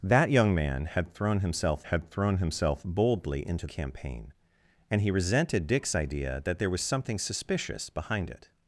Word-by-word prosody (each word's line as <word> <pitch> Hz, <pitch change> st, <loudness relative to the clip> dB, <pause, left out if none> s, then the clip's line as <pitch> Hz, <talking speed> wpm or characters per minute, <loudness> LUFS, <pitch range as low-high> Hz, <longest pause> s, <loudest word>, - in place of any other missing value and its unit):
That 125 Hz, +7 st, +6 dB
young 110 Hz, -8 st, +6 dB
man 75 Hz, -3 st, -1 dB
had 85 Hz, +1 st, -3 dB
thrown 105 Hz, +2 st, 0 dB
himself 80 Hz, -4 st, -1 dB
had 85 Hz, 0 st, -3 dB
thrown 100 Hz, +2 st, +1 dB
himself 80 Hz, -3 st, 0 dB
boldly 90 Hz, -, 0 dB
into 85 Hz, -1 st, -4 dB
campaign 65 Hz, -1 st, -9 dB, 0.6 s
and 105 Hz, -1 st, +3 dB
he 100 Hz, -, +2 dB
resented 95 Hz, -, +2 dB
Dick's -, -, +1 dB
idea 70 Hz, -3 st, -2 dB
that 90 Hz, -, -1 dB
there 100 Hz, -4 st, 0 dB
was 90 Hz, -1 st, -1 dB
something 130 Hz, -4 st, -1 dB
suspicious -, -, -3 dB
behind -, -, -4 dB
it. -, -, -18 dB
90 Hz, 165 wpm, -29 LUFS, 75-105 Hz, 0.6 s, That